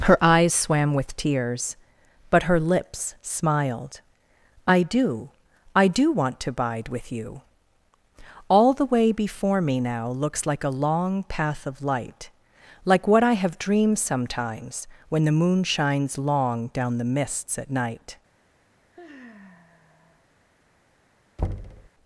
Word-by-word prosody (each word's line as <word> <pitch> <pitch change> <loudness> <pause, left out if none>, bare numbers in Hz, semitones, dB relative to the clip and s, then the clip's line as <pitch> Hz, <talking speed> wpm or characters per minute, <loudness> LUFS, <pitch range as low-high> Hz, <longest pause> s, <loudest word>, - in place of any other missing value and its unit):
Her 185 -2 +8
eyes 165 +1 +6
swam 150 -2 +2
with 135 -2 -3
tears, 125 -5 -2 0.6
but 175 -1 +6
her 175 0 +3
lips 175 +3 -2
smiled. 145 -7 -2 0.6
"I 185 -1 +6
do. 180 - -1 0.5
I 195 0 +7
do 265 - +3
want 130 - -2
to 145 - -5
bide 120 -3 -5
with 120 -2 -9
you. 125 +3 -10 1.1
All 215 +8 +7
the 280 +1 -1
way 230 -3 +4
before 200 -2 -1
me 135 -6 0
now 120 -1 -4
looks 150 +5 -3
like 145 -1 -2
a 140 -2 -3
long 170 +7 -1
path 150 -3 -5
of 140 0 -10
light, 135 -5 -5 0.5
like 185 0 +3
what 220 +3 +7
I 240 0 +4
have 190 -5 -2
dreamed 215 +1 +2
sometimes 120 -4 -4 0.2
when 155 0 +1
the 155 +1 +3
moon 180 +2 +2
shines 140 -5 0
long 130 -5 -1
down 125 -3 -3
the 120 - -4
mists 135 +2 -3
at - - -11
night. 120 -4 -6
150 Hz, 130 wpm, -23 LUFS, 130-185 Hz, 1.1 s, Her